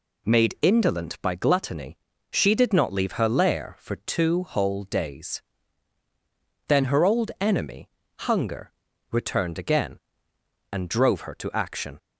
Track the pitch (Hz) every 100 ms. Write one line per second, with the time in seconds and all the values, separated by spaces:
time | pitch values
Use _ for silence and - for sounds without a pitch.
0 | _ _ - 117 113 - 170 233 196 85
1 | 82 - 95 90 127 180 - 80 67 -
2 | _ _ _ - 202 202 247 180 120 98
3 | 95 - 110 127 185 85 58 - - -
4 | - - 165 175 180 - 98 98 98 98
5 | 78 71 - - _ _ _ _ _ _
6 | _ _ _ _ _ _ - 143 135 143
7 | 175 233 220 - 208 165 76 67 87 _
8 | _ - - 214 113 - - _ _ _
9 | _ 117 - 113 90 85 90 151 78 -
10 | _ _ _ _ _ _ _ 98 90 113
11 | 131 95 - 73 98 110 90 - - 71
12 | _